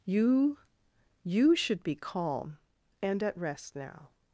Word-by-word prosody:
You 255 +9 +3 0.7
you 235 - +5
should 220 - -1
be 160 - -2
calm 150 -1 -6 0.5
and 195 +1 -1
at 205 -3 -2
rest 150 -5 -8
now.' 135 -1 -13
195 Hz, 125 wpm, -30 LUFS, 160-230 Hz, 0.7 s, you